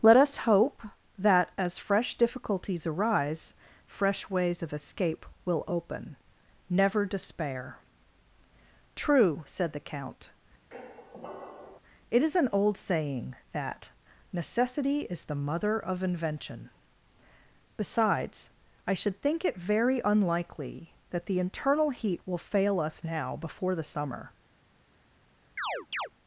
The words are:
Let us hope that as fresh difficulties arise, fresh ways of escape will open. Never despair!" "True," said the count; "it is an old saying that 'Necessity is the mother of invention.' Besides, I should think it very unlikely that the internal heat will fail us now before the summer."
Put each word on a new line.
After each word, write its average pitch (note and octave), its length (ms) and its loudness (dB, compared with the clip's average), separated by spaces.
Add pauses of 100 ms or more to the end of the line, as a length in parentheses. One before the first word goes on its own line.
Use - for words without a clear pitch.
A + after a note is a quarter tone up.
Let A3 140 12
us C#4+ 200 6
hope A3 440 4 (380)
that F#3 300 4 (100)
as F3+ 180 -2
fresh - 380 0
difficulties G3+ 720 -2
arise, E3 640 0 (340)
fresh - 440 -2
ways F3+ 320 0
of D3+ 100 -6
escape - 540 -4 (180)
will F3 220 0
open. E3+ 480 -6 (560)
Never G3 340 4
despair!" C#3 720 -6 (1160)
"True," G3 500 4
said E3 280 -2
the D3+ 60 -8
count; - 520 -10 (1800)
"it B3 140 4
is D#4 120 0
an D4 160 4
old G3+ 280 2
saying C#3+ 560 -2 (180)
that C3+ 380 -8 (420)
'Necessity B3 680 0
is - 240 -6
the D3 100 -4
mother F3 440 -2
of F3+ 220 -4
invention.' D#3 680 -4 (1040)
Besides, G3 720 0 (380)
I G3 80 2
should - 260 -2
think D#4+ 240 0
it B3+ 100 0
very G#3 480 2
unlikely E3+ 920 0 (160)
that F3 160 -4
the F#3 120 2
internal C#4 520 2
heat G3+ 340 -2
will F3+ 140 -4
fail G3+ 400 0
us D#3 240 -4
now C#3+ 340 -4
before F3+ 380 -4
the E3 80 -4
summer." - 500 -6 (1900)